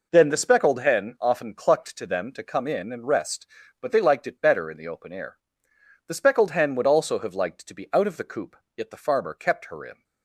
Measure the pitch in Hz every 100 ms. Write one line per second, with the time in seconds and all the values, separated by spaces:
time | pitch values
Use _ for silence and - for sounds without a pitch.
0 | _ 170 151 151 - 247 156 123 139 113
1 | 104 - 120 123 117 104 - 156 - -
2 | 107 92 107 120 - 143 127 127 98 123
3 | 120 131 - - _ - - _ - 220
4 | 175 139 120 - 156 107 80 78 82 82
5 | 85 92 76 _ _ _ _ _ _ _
6 | - 165 269 262 196 160 147 127 127 151
7 | 156 110 104 92 90 - - 90 - 175
8 | 202 170 - 120 92 _ _ - 110 -
9 | - 135 80 - - 165 - 78 65 -
10 | _ _